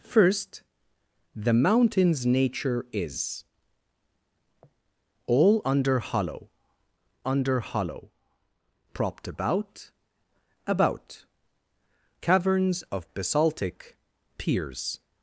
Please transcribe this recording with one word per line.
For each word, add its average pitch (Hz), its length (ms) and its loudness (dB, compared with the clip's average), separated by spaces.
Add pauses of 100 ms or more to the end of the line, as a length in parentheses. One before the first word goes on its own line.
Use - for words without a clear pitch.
First, - 600 0 (720)
the 107 180 0
mountain's 180 720 2
nature 127 680 0
is - 540 -6 (1800)
All 180 380 4
under 135 340 2
hollow 95 500 -4 (760)
under 131 340 0
hollow, 92 500 -6 (840)
propped - 340 -4
about, 104 600 -4 (760)
about 170 580 -2 (960)
Caverns 185 720 2
of 95 220 -8
basaltic 143 840 -2 (400)
piers. 85 640 -4 (240)